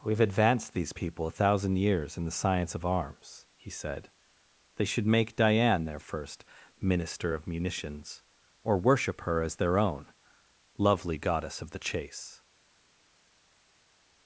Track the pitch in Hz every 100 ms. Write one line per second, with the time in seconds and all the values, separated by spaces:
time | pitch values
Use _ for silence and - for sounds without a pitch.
0 | 110 107 110 95 110 123 - 92 82 -
1 | 85 - 80 - 101 101 98 92 101 92
2 | 71 - 82 - 98 92 87 87 87 90
3 | 71 - - - _ _ - - 78 69
4 | - _ _ _ _ _ _ - 101 -
5 | 104 113 110 - 110 107 120 92 80 76
6 | - 80 71 - - - - _ 95 87
7 | 82 - 85 80 85 82 90 - 76 73
8 | 73 - _ _ _ _ - 98 104 135
9 | - - - 82 80 - 87 92 104 71
10 | - _ _ _ _ _ _ - 101 95
11 | 87 78 92 82 76 - 80 - - 90
12 | 69 - - - _ _ _ _ _ _
13 | _ _ _ _ _ _ _ _ _ _
14 | _ _